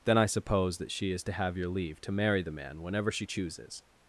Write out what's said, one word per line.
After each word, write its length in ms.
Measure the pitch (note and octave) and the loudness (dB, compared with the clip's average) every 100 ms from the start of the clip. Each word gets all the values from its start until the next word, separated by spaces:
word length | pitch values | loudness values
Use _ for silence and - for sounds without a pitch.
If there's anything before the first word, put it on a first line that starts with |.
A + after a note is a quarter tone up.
"Then 140 | - A2+ | 6 6
I 80 | |
suppose 540 | G#2+ G#2+ - G2+ F#2 E2+ | 6 2 2 4 4 0
that 120 | F2+ | -6
she 200 | - G2 | -2 -2
is 120 | F#2 | -2
to 80 | - | -4
have 260 | F2 F#2 F2+ | -2 -2 0
your 120 | F2 | -2
leave 320 | F#2+ E2+ D#2 | -2 -4 -6
to 100 | - | -4
marry 300 | G2+ G#2+ G2+ | 2 4 2
the 100 | D#2+ | 0
man 300 | D2+ C#2 D2+ | -8 -10 -10
whenever 300 | F2 G2+ G#2+ | -4 0 0
she 160 | - G#2 | -2 -6
chooses!" 580 | - F2 - - - _ _ | -4 -4 -6 -14 -18 _ _